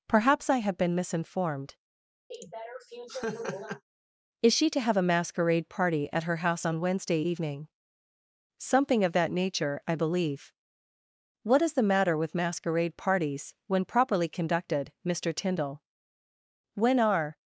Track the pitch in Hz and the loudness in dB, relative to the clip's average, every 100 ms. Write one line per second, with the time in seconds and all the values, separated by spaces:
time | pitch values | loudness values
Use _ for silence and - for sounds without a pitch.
0 | - 220 233 294 - 262 208 175 175 175 | 4 4 6 2 2 0 0 0 0 0
1 | 180 170 160 190 175 139 139 - _ _ | -2 -4 -4 -4 -2 -4 -10 -16 _ _
2 | _ _ _ - - - 233 254 - 240 | _ _ _ -16 -14 -14 -12 -14 -16 -16
3 | 240 254 226 - - 196 - - _ _ | -12 -8 -6 -6 -8 -8 -10 -12 _ _
4 | _ _ _ _ 233 - 311 294 233 196 | _ _ _ _ 2 4 0 0 0 2
5 | 180 170 - - 170 165 - - 180 156 | 2 2 0 0 2 2 -2 -2 0 0
6 | 143 165 165 165 175 170 170 160 180 185 | -2 -4 -2 -2 -2 -2 -2 -2 -2 -2
7 | - 165 165 170 156 139 151 _ _ _ | 0 0 0 -2 -4 -6 -14 _ _ _
8 | _ _ _ _ _ _ - 254 185 233 | _ _ _ _ _ _ 0 2 4 2
9 | 185 175 165 180 185 - 147 143 - 160 | 4 2 2 0 0 0 -4 -4 -4 0
10 | 160 180 165 139 - _ _ _ _ _ | 0 2 0 -2 -10 _ _ _ _ _
11 | _ _ _ _ 208 269 330 - 208 190 | _ _ _ _ 2 2 4 2 2 4
12 | 185 156 160 175 170 170 165 165 170 - | 2 0 -2 -2 -2 -4 -2 0 -2 -2
13 | - 190 151 143 - _ - 190 185 240 | 0 0 0 -4 -10 _ -2 -2 2 0
14 | 254 185 170 - 165 170 - 147 135 _ | 2 0 0 -2 -2 -2 0 -4 -4 _
15 | 175 170 170 160 190 180 143 147 _ _ | -6 -2 -4 -4 -4 -2 -4 -8 _ _
16 | _ _ _ _ _ _ _ - 233 262 | _ _ _ _ _ _ _ 0 2 4
17 | 220 185 151 - _ | 4 2 0 -8 _